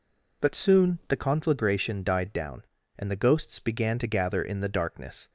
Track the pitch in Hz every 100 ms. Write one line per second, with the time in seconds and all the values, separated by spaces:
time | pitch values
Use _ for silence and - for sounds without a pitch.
0 | _ _ _ _ 147 - - 190 180 175
1 | _ - 139 156 160 147 107 101 - 101
2 | 92 92 92 87 76 64 _ _ _ -
3 | 98 101 123 156 - - - 113 110 120
4 | 117 104 92 95 - 98 98 98 85 -
5 | 64 - -